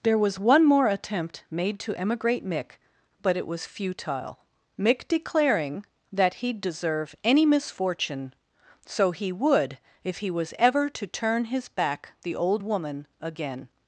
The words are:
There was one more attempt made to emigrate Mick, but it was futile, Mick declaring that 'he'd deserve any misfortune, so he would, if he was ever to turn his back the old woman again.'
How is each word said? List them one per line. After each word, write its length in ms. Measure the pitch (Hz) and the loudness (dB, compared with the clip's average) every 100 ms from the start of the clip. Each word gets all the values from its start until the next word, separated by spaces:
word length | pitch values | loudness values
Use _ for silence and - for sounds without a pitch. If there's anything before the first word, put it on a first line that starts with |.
There 140 | 226 220 | 2 2
was 220 | 208 190 | 2 2
one 260 | 208 294 | 4 6
more 220 | 311 277 262 | 8 6 4
attempt 560 | 196 - 196 165 - _ | 0 -4 -4 -4 -10 _
made 280 | 165 190 202 | -4 -2 -4
to 120 | - | -6
emigrate 500 | 190 196 233 233 240 | -4 -2 -2 -2 -2
Mick, 360 | 190 160 - - _ _ _ _ | -2 -4 -6 -18 _ _ _ _
but 160 | 196 180 | 0 0
it 80 | |
was 220 | - 165 - | -2 -6 -8
futile, 720 | - 190 185 - 135 117 - _ _ _ - | -6 -6 -4 -6 -6 -6 -14 _ _ _ -2
Mick 300 | 208 254 - | 2 2 0
declaring 760 | 330 330 320 294 196 143 165 - _ _ | -2 0 2 2 2 -2 -6 -12 _ _
that 240 | 190 185 | 2 2
'he'd 240 | - 247 220 | 2 -6 -4
deserve 560 | 190 156 170 156 156 - | -6 -4 -2 -2 -6 -4
any 220 | 226 285 | 4 6
misfortune, 880 | 311 294 - - 185 175 - 135 135 _ _ _ _ _ | 6 4 0 -4 -4 -4 -6 -6 -8 _ _ _ _ _
so 280 | - - 190 | -10 2 2
he 200 | 170 190 | 2 -6
would, 460 | 185 285 233 135 139 _ _ | 0 2 2 2 -8 _ _
if 140 | 185 175 | -8 -6
he 140 | 202 | -4
was 240 | 170 160 - | -2 -4 2
ever 320 | 247 269 285 | 2 4 -2
to 160 | - | -6
turn 400 | 190 - 220 226 | -10 -4 -2 -2
his 240 | 226 254 - | -2 -4 -4
back 440 | - 156 143 - _ | -2 -2 -2 -10 _
the 120 | 175 | -8
old 280 | - 175 208 | -2 0 0
woman 480 | 202 202 151 143 147 _ | -2 -4 -4 -8 -12 _
again.' 460 | 165 160 147 127 127 _ | -10 -6 -6 -6 -12 _